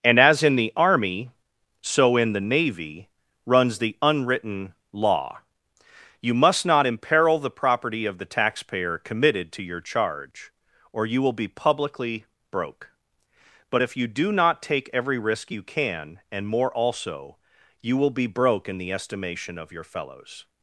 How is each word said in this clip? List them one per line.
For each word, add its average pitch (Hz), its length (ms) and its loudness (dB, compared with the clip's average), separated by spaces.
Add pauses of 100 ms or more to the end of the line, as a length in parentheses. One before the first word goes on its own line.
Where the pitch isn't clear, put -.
And 120 160 8
as 147 240 8
in 143 120 4
the 113 200 0
Army 123 560 0 (520)
so 123 320 4
in 113 180 2
the 101 80 -2
Navy 98 640 -4 (380)
runs 123 340 4
the 110 240 -4
unwritten 123 720 -2 (180)
Law: 98 500 -2 (800)
'You 120 140 -2
must 156 320 4
not 147 220 4
imperil 160 500 2
the 143 140 -6
property 117 560 -2
of 98 100 -6
the 92 80 -10
taxpayer 92 720 -4
committed 110 560 0
to 98 100 -12
your 87 180 -10
charge 78 680 -6 (400)
or 110 140 -4
you 120 160 -2
will 135 120 0
be 110 140 -6
publicly 135 760 -2 (240)
broke; 85 400 -8 (800)
but 123 140 2
if 123 160 -4
you 123 100 -2
do 139 240 -2
not 170 320 2
take 139 300 -4
every 127 260 -2
risk 110 320 -4
you 104 100 -8
can 87 600 -6 (100)
and 101 160 -6
more 117 260 0
also 82 640 -4 (460)
you 120 160 -2
will 143 120 2
be 123 180 -2
broke 113 420 0
in 95 80 -6
the 90 160 -6
estimation 92 640 -8
of 82 140 -14
your 82 120 -14
fellows. 69 640 -14 (180)